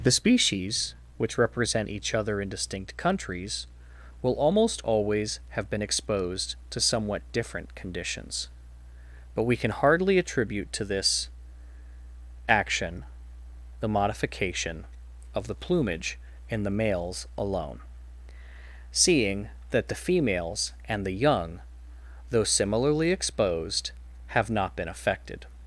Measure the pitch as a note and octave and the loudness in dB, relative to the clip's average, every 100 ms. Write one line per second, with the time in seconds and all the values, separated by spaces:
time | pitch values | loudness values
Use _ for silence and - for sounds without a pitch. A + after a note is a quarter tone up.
0 | B2 - G#3+ B3 - G2 F#2 - - - | 6 6 6 6 6 2 -2 -2 -2 -6
1 | - - A2+ - A#2 - A2+ A2+ G#2 G2+ | -18 -2 0 4 2 4 2 2 0 -4
2 | - A2+ G#2+ G#2 G2 F#2+ - G2 F#2+ - | 0 0 0 -2 -2 -4 -4 -4 -6 0
3 | F3 F#3+ - F2+ G2 - - - - - | 0 0 -2 -6 -6 -6 -8 -16 -18 -18
4 | - - B2+ B2 C#3+ G#3 A3 - A#2 A2 | -18 -2 0 4 4 6 4 2 2 4
5 | G#2 G#2 G#2+ - - - G2 G#2+ G#2 - | 4 2 2 -4 -4 -4 -2 -2 0 -2
6 | - G2+ F2+ F#2 - - - B2 - A#2 | 0 0 0 -2 -6 -8 -8 0 2 2
7 | G#2 G2 - A#2 A2+ - D#2 - F#2+ F2 | 0 -2 -2 -4 -2 -8 -10 -10 -6 -4
8 | - - - - - - - - - - | -4 -6 -6 -6 -6 -12 -18 -18 -18 -18
9 | - - - - A#2 A#2+ A#2 G#2 C#3 E3 | -18 -16 -6 0 2 4 2 4 6 6
10 | F#3 F#3+ F3 - G#2 G2+ - - G2+ G2 | 6 4 4 0 0 -2 -4 -4 0 2
11 | - - - - - - - - - - | 2 0 -2 -12 -16 -16 -16 -16 -16 -16
12 | - - - - - G#2+ F#2+ - F2 F2+ | -16 -14 -16 -8 4 4 4 -2 -2 -6
13 | - - - - - - - - A2+ G#2 | -10 -14 -14 -14 -14 -14 -16 -4 2 4
14 | G2+ G#2+ - - F#2+ - - D#2+ - - | 4 2 -4 0 -2 0 -4 -6 -10 -16
15 | - - - G#2+ A2 G2 - F3+ A2+ E2+ | -16 -16 -6 -4 -4 -8 2 2 4 0
16 | - - - - - A2+ G2+ G2+ A2 F2+ | -4 -8 -14 -16 -4 -2 0 2 2 2
17 | F2 F#2 - - G2+ F#2 D2 A#1+ - - | 0 -6 -8 -4 0 0 -2 -10 -14 -16
18 | - - - - - - - - - - | -16 -16 -16 -16 -16 -16 -16 -16 -4 4
19 | - D#3 G2+ G2 G#2 - - A#2+ - G#2+ | 6 6 4 0 -6 -12 0 0 2 -4
20 | - F3+ B2+ F2+ E2+ G#2 - - - G#2+ | 2 4 4 2 0 -2 -4 -6 -4 -2
21 | F#2+ F#2+ C#3+ A2+ E2 F2+ - - - - | 0 2 4 4 0 -8 -14 -16 -16 -16
22 | - - - A#2 G2+ - G2+ A2 C3+ D3+ | -16 -16 0 2 4 4 4 4 4 4
23 | D#3+ F#3 - - G2+ E2 D#2+ - - - | 4 2 0 2 2 2 0 -4 -4 -12
24 | - - - B2 G#2+ G#2+ F#2+ - E2 - | -16 -16 0 2 4 2 2 -2 -6 0
25 | - F#2+ - - - - | 2 2 -4 -12 -12 -16